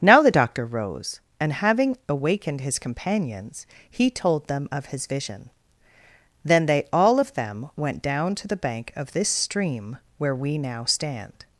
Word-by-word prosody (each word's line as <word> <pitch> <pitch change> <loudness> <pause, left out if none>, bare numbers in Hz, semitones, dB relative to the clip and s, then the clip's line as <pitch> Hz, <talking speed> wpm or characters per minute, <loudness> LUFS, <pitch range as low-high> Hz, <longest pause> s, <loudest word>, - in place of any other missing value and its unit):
"Now 215 - +11
the 260 - +8
doctor 120 - +2
rose, 115 -4 -6 0.2
and 150 0 0
having 240 - +3
awakened 150 +1 -1
his 135 -1 -1
companions, 125 - -5 0.2
he 250 +1 +2
told 160 - 0
them 140 0 -4
of 140 0 -6
his 135 -2 -7
vision. 135 -7 -7 0.9
Then 165 0 +5
they 145 -1 +3
all 215 +10 +6
of 275 -1 +2
them 110 +5 -6
went 145 -3 -4
down 150 +7 -1
to 205 - -8
the 210 - -2
bank 120 - -6
of 145 -2 -8
this 205 - +1
stream 130 - -1 0.2
where 140 -3 -1
we 140 +3 -3
now 125 -5 -6
stand. 120 -1 -2
145 Hz, 165 wpm, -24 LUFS, 125-180 Hz, 0.9 s, Now